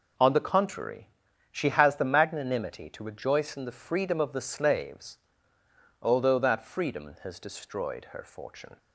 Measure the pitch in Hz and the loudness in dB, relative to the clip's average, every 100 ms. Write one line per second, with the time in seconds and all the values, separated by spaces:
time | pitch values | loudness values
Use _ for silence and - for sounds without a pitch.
0 | _ _ 131 139 - 190 196 - 55 52 | _ _ 6 6 2 0 0 -6 -10 -12
1 | - _ _ _ _ - 147 160 147 139 | -18 _ _ _ _ -2 0 6 4 4
2 | 131 143 160 160 127 123 95 - 78 - | 2 4 4 0 -2 -2 -4 -10 -16 -10
3 | 110 107 131 147 147 - 127 - - 180 | -12 -6 0 0 -2 -8 -10 -12 -6 -4
4 | 190 165 123 131 - - 151 110 69 69 | -2 -2 -2 -4 -8 0 2 2 -2 -14
5 | - - _ _ _ _ _ _ _ _ | -18 -20 _ _ _ _ _ _ _ _
6 | 110 123 131 131 127 113 - - 165 78 | 2 4 4 4 2 0 -4 -4 -4 -4
7 | 73 76 95 87 101 - - 101 80 60 | -12 -12 -12 -10 -12 -14 -10 -6 -4 -6
8 | - - - - 67 - - - _ | -10 -14 -14 -16 -16 -16 -20 -20 _